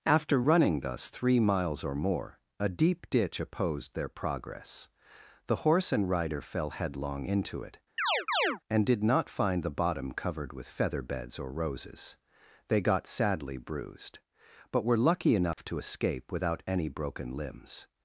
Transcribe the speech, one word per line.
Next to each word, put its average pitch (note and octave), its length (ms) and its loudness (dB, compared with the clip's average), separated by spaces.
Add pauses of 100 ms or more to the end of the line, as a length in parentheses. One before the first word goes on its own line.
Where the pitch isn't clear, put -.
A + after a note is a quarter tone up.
After D3+ 360 4
running B2 400 4
thus C2 300 -6
three B2 300 4
miles F#2 440 2
or C#2 100 -2
more, D2 460 -2 (180)
a G2+ 120 0
deep D#3+ 400 0
ditch G#2+ 280 0
opposed D#2+ 580 -4
their D2 140 -4
progress. - 800 -8 (600)
The A2 160 0
horse E3+ 280 4
and G#2 160 2
rider E2+ 320 0
fell D#2 300 -4
headlong C#2+ 560 -4
into F2+ 380 0
it, - 160 -16 (880)
and G#2+ 160 4
did G#2+ 180 2
not C3 240 2
find F#2 360 0
the E2 60 0
bottom D2+ 440 -2
covered D2+ 400 -4
with C2 120 -10
feather D#2+ 360 -2
beds B1 360 -6
or C2+ 140 -6
roses. D2 640 -6 (520)
They G#2+ 120 4
got F#2 260 2
sadly D#2 520 -2
bruised; B1 640 -8 (520)
but A2 140 0
were A#2 100 4
lucky C#3 400 4
enough F2 300 2
to E2 120 -4
escape - 540 -4
without E2+ 380 -2
any F2+ 180 0
broken C#2+ 460 -6
limbs. C2 560 -10 (160)